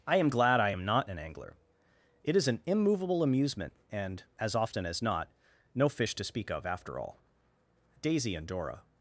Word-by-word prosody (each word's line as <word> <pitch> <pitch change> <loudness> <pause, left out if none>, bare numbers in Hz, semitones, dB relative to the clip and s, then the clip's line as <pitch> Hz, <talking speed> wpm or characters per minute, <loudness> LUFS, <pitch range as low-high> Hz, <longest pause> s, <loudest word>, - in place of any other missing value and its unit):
I - - +6
am 170 -6 +5
glad 125 -1 +6
I 105 -2 +4
am 90 -1 -4
not 115 +1 +3
an 95 - -8
angler. 75 -2 -12 0.7
It 150 - +1
is 195 -8 +5
an 120 -3 +1
immovable 190 -2 +3
amusement, 130 - +1 0.2
and, 95 -3 -6 0.2
as 110 -1 -1
often 110 -5 0
as 85 0 -3
not, - - -1 0.4
no 140 +3 +4
fish 120 -6 -1
to - - -4
speak - - -5
of - - -4
after - - -6
all. - - -9 0.9
Daisy 150 - +1
and 80 0 -9
Dora 90 0 -6
120 Hz, 185 wpm, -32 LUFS, 95-145 Hz, 0.9 s, I